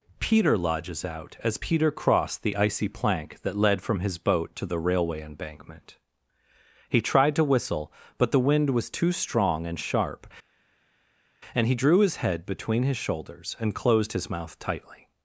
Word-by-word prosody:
PETER 220 - +4
LODGES 85 -1 -3
OUT 80 -3 -9
AS 115 -2 0
Peter 155 -2 +1
crossed - - +1
the 105 - -1
icy 105 0 +1
plank 100 -6 -3
that - - -4
led 100 -2 +3
from 100 0 -2
his 95 -2 -2
boat 85 -1 0
to - - -5
the 85 - -3
railway 85 -2 0
embankment 75 +1 -13 0.9
he - - +4
tried 140 +2 +4
to 160 - +4
whistle, 120 - 0 0.2
but - - +2
the 135 - +4
wind 145 +2 +3
was 120 -3 0
too 175 +1 0
strong 90 - 0
and 85 -1 -6
sharp, - - -2 1.3
and 115 -2 +3
he 130 - +3
drew 145 +9 +5
his 200 -4 +4
head 85 -1 -2
between 110 +5 -1
his 135 -1 0
shoulders 80 -9 -5
and 110 -2 -2
closed 110 -3 +2
his 90 -1 -3
mouth 85 -1 -7
tightly. - - -8
105 Hz, 170 wpm, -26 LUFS, 85-130 Hz, 1.3 s, drew